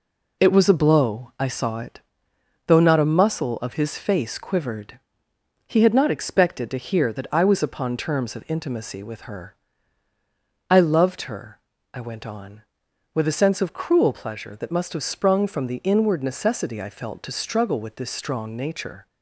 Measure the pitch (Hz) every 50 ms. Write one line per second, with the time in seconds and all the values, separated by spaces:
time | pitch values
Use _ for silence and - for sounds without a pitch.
0 | _ _ _ _ _ _ _ _ - 190 185 196 180 196 190 143 151 151 156 156
1 | 135 113 104 117 127 - _ - 135 131 - - 131 117 110 113 117 - _ -
2 | _ _ _ _ _ _ _ _ _ _ _ _ _ - 165 165 170 165 160 156
3 | 151 156 156 175 196 220 - - 143 123 117 - - 123 - - 147 151 - -
4 | - - 196 170 117 110 - - - - - 180 147 127 110 107 104 - - _
5 | _ _ _ _ _ _ _ _ _ _ _ _ _ _ - 226 220 226 196 254
6 | 294 285 156 135 - - - 196 180 175 - - 120 - 135 127 - - - 180
7 | 143 117 107 131 120 - - 160 180 202 202 - 156 135 - - 135 123 123 123
8 | - - 147 139 123 113 - 113 - - 160 160 - 156 123 110 107 - - 98
9 | 101 110 117 - - - 104 92 87 90 _ _ _ _ _ _ _ _ _ _
10 | _ _ _ _ _ _ _ _ _ _ _ _ _ _ 185 190 175 156 151 160
11 | 175 185 - - - - 113 101 104 107 - _ _ _ _ _ _ _ - 123
12 | 113 120 113 110 - 117 107 104 101 98 101 110 _ _ _ _ _ _ _ _
13 | _ _ _ 160 156 156 151 - 202 196 196 - 196 170 _ - - - 339 349
14 | 247 147 120 - - 117 107 - - 101 101 - - - 170 175 175 - - 156
15 | - - - _ - 190 190 196 208 196 - 156 131 120 123 127 - 190 202 214
16 | 220 214 190 147 131 131 127 - - 214 240 - - 131 120 107 95 104 - -
17 | 123 113 - - - - 117 - - - - 226 240 202 156 113 107 110 _ -
18 | 127 - - - - - 135 117 110 110 113 117 135 156 165 - - - - 95
19 | - _ _ _